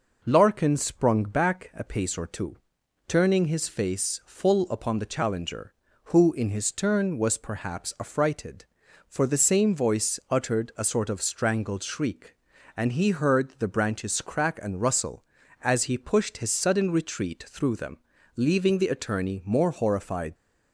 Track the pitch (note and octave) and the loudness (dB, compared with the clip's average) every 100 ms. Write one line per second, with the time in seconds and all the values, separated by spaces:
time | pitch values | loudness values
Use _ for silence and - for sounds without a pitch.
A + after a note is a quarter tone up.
0 | _ _ - D3+ G#3 G#3 D3+ D3 - - | _ _ 4 6 6 6 2 2 -2 2
1 | B2+ A2 G2+ C3+ F3 F#3 - - - - | 4 4 2 0 0 -2 -10 -12 -6 -4
2 | F#2 - E2+ - F2 - _ _ _ _ | -4 -4 -8 -6 -8 -8 _ _ _ _
3 | - E3 F#3 F#3+ E3 D#3+ - - G2 F#2+ | -2 2 4 2 2 -2 -4 -2 -2 -2
4 | - - _ - F#3 G3+ F3+ A#2 A#2+ A2 | -4 -6 _ -2 2 2 0 -4 -2 -4
5 | G#2 - A#2 F#2 E2+ G#1+ - _ _ _ | -4 -2 -2 -2 -6 -10 -14 _ _ _
6 | - E3+ E3+ D#3 A2 G#2 - - G3+ G#3 | 2 6 6 2 -2 0 -4 -2 0 0
7 | G3 C#3 A2 - - G#2 F#2+ F2 - - | 0 0 0 -2 -6 -8 -8 -8 -10 -10
8 | - - D3+ D3 D#2 C2+ - _ _ - | -8 0 -2 -2 -12 -16 -20 _ _ -20
9 | _ - C3 D3 - G3 G#3+ E3 A#2+ A2 | _ -2 0 2 4 4 4 2 2 2
10 | - - _ C3 - A2+ A#2 - G#2+ A#2+ | -2 -6 _ -2 2 -2 -2 -4 -2 0
11 | G#2 G2 - - A#2 A2 G#2+ G2 - - | -2 -2 -4 -2 0 0 -2 -6 -6 -4
12 | C#3 - - _ _ _ - - A#2+ B2 | -4 -4 -18 _ _ _ -16 -4 -2 0
13 | G#3 E3 D3 C3 C3+ - G#2+ G#2+ G#2+ A2 | 0 2 2 2 0 -4 -2 0 0 -2
14 | G#2+ - - - D3+ - G#2 F#2 A#2+ C3 | -4 -6 -4 -2 -2 -2 -8 -2 0 0
15 | D2+ A#1 _ _ _ - B2 B2+ - B2 | -4 -10 _ _ _ -4 0 0 0 -4
16 | - G#3+ - - A#2 - F3 F#3+ F#3+ E3 | 0 0 0 -6 -4 0 0 2 2 0
17 | D#3+ - F#2 - - - C#3+ G#2+ C2+ - | -2 -4 -4 -6 -16 -4 -2 -2 -8 -12
18 | _ _ _ - C3 F#3 F#3+ F#3+ F#3+ - | _ _ _ -2 2 2 2 2 0 -2
19 | - G2 F#2 F#2+ F2+ A#2+ F3 - A2 G2+ | -2 -2 -2 -4 -2 0 0 0 0 0
20 | - F2+ D#2+ - _ _ _ | -4 -6 -6 -10 _ _ _